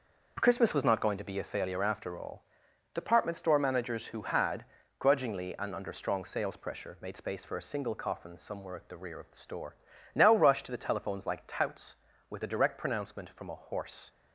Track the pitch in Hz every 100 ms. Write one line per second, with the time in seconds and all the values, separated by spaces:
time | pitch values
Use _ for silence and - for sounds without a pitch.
0 | _ _ _ - - 240 226 151 127 110
1 | 107 98 101 95 90 104 92 92 104 104
2 | 90 87 87 82 _ _ _ _ _ -
3 | - 233 - 170 170 147 139 127 120 113
4 | - 113 - 160 90 92 - - _ _
5 | 135 143 123 95 92 - 101 92 95 90
6 | - 98 95 117 101 - - - - 87
7 | 95 - 107 98 - 90 - 147 123 107
8 | 104 92 87 87 - 101 98 90 - 87
9 | 90 78 76 - - 90 73 - _ -
10 | - - 190 220 151 135 - 123 - 107
11 | - 98 92 90 - - 147 - - -
12 | _ _ _ 104 107 107 139 - 143 110
13 | 101 - 90 - 98 80 - 98 - -
14 | - _ _